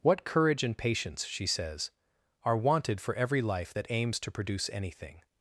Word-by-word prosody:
"What 185 +1 +6
courage 155 -4 +4
and 115 -3 0
patience," 115 0 -1
she - - -5
says, 75 -2 -1 0.5
"are 115 -1 +3
wanted 130 -4 +3
for - - -3
every 125 +1 +2
life 95 -5 -3
that 105 - -5
aims 115 -1 +1
to - - -6
produce 100 -3 -2
anything!" 85 -5 -9
115 Hz, 180 wpm, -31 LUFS, 100-125 Hz, 0.5 s, What